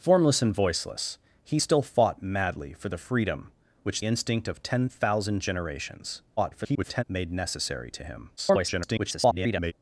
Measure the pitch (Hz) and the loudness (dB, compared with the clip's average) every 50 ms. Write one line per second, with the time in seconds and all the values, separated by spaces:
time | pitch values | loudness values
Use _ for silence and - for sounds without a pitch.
0 | - 165 185 185 165 147 135 - 127 110 95 101 98 90 82 - - - - - | 6 6 6 8 8 6 4 4 2 2 2 4 2 2 2 -2 -6 -6 -8 -8
1 | - - - _ _ _ _ _ _ - 151 151 - - 165 147 123 - - - | -8 -8 -10 _ _ _ _ _ _ -4 -2 -2 2 4 2 2 2 2 4 4
2 | 117 98 - - 95 95 98 98 95 90 76 73 73 71 71 - - 101 90 87 | 4 4 4 -2 -6 -4 -2 0 0 0 -2 -4 -10 -12 -12 -8 -6 -6 -6 -6
3 | - - 127 120 107 90 76 - 92 - _ _ _ _ _ _ _ 101 95 - | -4 -2 0 0 0 0 -2 -4 -8 -18 _ _ _ _ _ _ _ -4 -4 -2
4 | 104 110 117 - - - 117 113 107 110 92 - - - 131 123 127 127 - - | -2 -2 -2 0 0 -2 -2 -2 -2 -4 -8 -8 -6 -2 0 0 0 -2 0 0
5 | - 107 104 107 98 104 104 98 - - 92 90 85 80 71 67 - - - - | 0 2 2 0 0 0 -2 -2 -2 -2 -4 -2 -4 -6 -6 -8 -10 -10 -12 -14
6 | - - - - _ _ _ 110 98 76 - - 110 - 143 139 95 - - - | -14 -14 -14 -14 _ _ _ -2 -2 -2 -2 -8 -4 0 2 2 2 0 -2 -4
7 | 120 - 95 92 92 82 90 90 90 - - 73 - - 69 64 60 62 - - | -4 -2 -2 -2 -2 -2 -2 -4 -4 -4 -4 -6 -4 -6 -6 -6 -8 -10 -12 -12
8 | - 78 60 57 - - _ - - - 196 101 90 - - 90 85 - 117 107 | -12 -12 -12 -14 -16 -18 _ -4 2 2 2 4 2 0 0 -2 -2 -2 -2 -2
9 | 104 - - - - 123 101 90 92 98 101 87 85 85 - _ | -2 -4 -2 2 2 4 4 4 0 0 0 0 -2 -4 -4 _